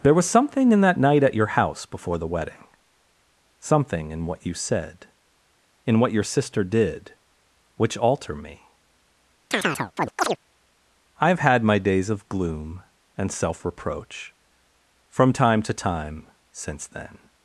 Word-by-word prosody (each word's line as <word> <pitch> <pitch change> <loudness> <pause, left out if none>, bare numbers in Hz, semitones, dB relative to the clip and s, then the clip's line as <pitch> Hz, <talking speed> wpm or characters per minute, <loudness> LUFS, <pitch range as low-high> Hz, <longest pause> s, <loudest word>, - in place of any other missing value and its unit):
There 140 +1 +8
was 180 0 +4
something 255 +4 +4
in 210 -2 +6
that 185 -2 +5
night 145 +1 +5
at 135 - +4
your 110 0 +2
house - - 0
before 85 -1 -6
the 80 -1 -6
wedding 80 -2 -7 1.0
something 130 - 0
in 80 +1 -8
what 90 - -8
you 90 -1 -6
said, - - -5 0.8
in 115 -1 +4
what 125 -1 +2
your 105 -2 +1
sister 110 -6 -2
did 110 +5 -1 0.6
which - - -1
alter - - 0
me. 75 - -16 2.6
I 155 - +5
have 180 -3 +3
had 125 -5 +5
my 105 -1 +4
days 95 0 0
of 105 -2 -5
gloom 85 -1 -6 0.3
and - - -4
self - - -4
reproach, - - -9 0.7
from 130 0 +4
time 115 -5 +3
to - - -4
time, 80 -4 -6 0.2
since - - -10
then. - - -15
110 Hz, 140 wpm, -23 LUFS, 85-140 Hz, 2.6 s, There